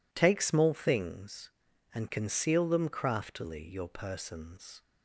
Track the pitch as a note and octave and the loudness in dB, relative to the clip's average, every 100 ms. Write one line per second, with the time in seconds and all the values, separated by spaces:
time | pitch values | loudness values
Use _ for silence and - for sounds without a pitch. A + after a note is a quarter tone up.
0 | _ - E3+ G3+ - D#3 D#3+ C#3+ - B2 | _ 4 6 6 2 4 4 4 0 2
1 | E2+ F2+ G2+ - - _ _ _ _ A#2 | 0 -8 -14 -16 -18 _ _ _ _ -8
2 | A2 - G#2 - - E3 E3+ E3+ D#3+ - | -4 -4 -4 -2 2 2 4 2 0 -2
3 | C3+ A2 - - E2 D#2 D#2+ F#2+ E2+ - | -2 -2 -4 -10 -8 -8 -8 -8 -8 -8
4 | G2+ F#2 - E2 D#2+ F#2 - - _ _ | -8 -8 -8 -12 -12 -16 -18 -20 _ _